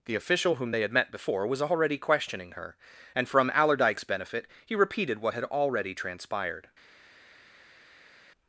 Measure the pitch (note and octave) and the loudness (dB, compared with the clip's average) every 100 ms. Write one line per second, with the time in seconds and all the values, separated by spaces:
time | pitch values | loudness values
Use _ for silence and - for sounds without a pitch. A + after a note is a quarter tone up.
0 | - G#2+ - F3 F3+ C#3 B2 A2+ G#2 B2+ | -4 -6 0 0 2 0 0 0 2 0
1 | B2+ - - G2 G#2+ C3 D3 E3+ D#3 C#3+ | 0 -6 -2 -2 0 0 0 0 0 -2
2 | - D3+ - G2 F2+ E2+ E2+ - - - | 2 0 0 -10 -10 -14 -14 -16 -20 -20
3 | - B2+ B2 C3+ B2+ C#3+ D#3 C#3 A#2 G#2 | -6 -4 4 4 4 4 4 6 4 2
4 | - F#2+ F#2 A#2 - - _ G#3+ G3 - | -4 -6 -4 -8 -8 -20 _ 0 2 2
5 | E3 G#2+ A2 A#2 A#2+ C#3+ C#3+ A#2 F#2+ F#2 | -2 0 -2 -2 -4 0 0 0 -2 -6
6 | F#2+ F2+ - G#2 F2+ E2 - _ - - | -8 -8 -6 -4 -4 -6 -14 _ -20 -20
7 | - - - - - - - - - - | -20 -20 -20 -20 -20 -20 -20 -20 -20 -20
8 | - - - _ | -20 -20 -20 _